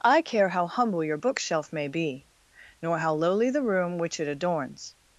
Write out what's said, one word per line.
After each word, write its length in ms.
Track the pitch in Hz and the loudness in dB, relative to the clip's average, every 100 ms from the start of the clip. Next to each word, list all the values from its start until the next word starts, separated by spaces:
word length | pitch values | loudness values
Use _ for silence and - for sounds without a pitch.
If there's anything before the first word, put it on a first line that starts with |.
I 180 | 233 302 | 6 4
care 280 | 320 226 190 | 4 2 2
how 180 | 180 175 | 2 0
humble 360 | - 240 175 | 0 0 0
your 140 | 156 151 | 0 0
bookshelf 580 | 240 - - 160 147 | -2 -2 -2 -2 -2
may 140 | 156 143 | -6 -4
be, 380 | 165 160 131 _ _ _ - - _ | -4 -4 -6 _ _ _ -20 -20 _
nor 160 | 165 165 | -4 0
how 160 | 160 | 0
lowly 360 | 156 170 202 247 | 2 2 2 2
the 120 | 285 | 0
room 360 | 247 185 175 175 | 0 0 0 -2
which 220 | 170 - | -4 -2
it 80 | 147 | -4
adorns. 680 | 143 175 165 127 139 - _ _ | -2 -2 -2 -4 -10 -18 _ _